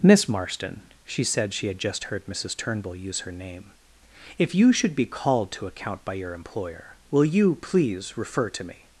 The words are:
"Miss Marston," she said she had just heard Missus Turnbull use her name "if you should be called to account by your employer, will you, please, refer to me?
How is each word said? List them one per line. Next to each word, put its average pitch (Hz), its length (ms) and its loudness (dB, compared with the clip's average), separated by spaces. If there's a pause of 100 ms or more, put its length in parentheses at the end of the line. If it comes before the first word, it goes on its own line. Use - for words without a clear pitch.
"Miss 196 240 10
Marston," 95 540 -4 (240)
she - 180 -4
said 107 300 0
she - 140 -4
had 95 100 -4
just - 280 -6
heard - 220 -8
Missus - 280 -8
Turnbull 101 400 -6
use 92 240 -8
her - 120 -10
name 92 400 -12 (680)
"if 175 160 0
you 240 180 8
should 170 220 0
be 135 100 2
called 117 460 0
to - 160 -10
account 95 360 -8
by 95 120 -8
your 92 180 -8
employer, 85 640 -10 (160)
will 143 140 6
you, 185 360 4
please, 110 560 0
refer 113 320 -2
to - 140 -10
me? - 260 -16 (100)